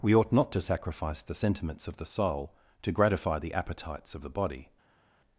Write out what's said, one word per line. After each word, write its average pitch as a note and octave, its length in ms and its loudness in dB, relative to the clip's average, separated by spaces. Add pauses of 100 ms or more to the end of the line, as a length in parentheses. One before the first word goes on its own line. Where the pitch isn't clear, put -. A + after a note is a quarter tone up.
We G#2+ 120 6
ought A2 160 6
not B2 220 4
to F#2+ 80 2
sacrifice D#2+ 600 -2
the - 140 -6
sentiments E2+ 520 0
of D#2+ 100 -10
the D#2+ 100 -6
soul D2+ 480 -2 (260)
to G2+ 100 -2
gratify F#2 460 2
the D#2+ 160 -6
appetites - 640 -6
of D2 80 -10
the D2 60 -10
body. C#2 420 -6 (680)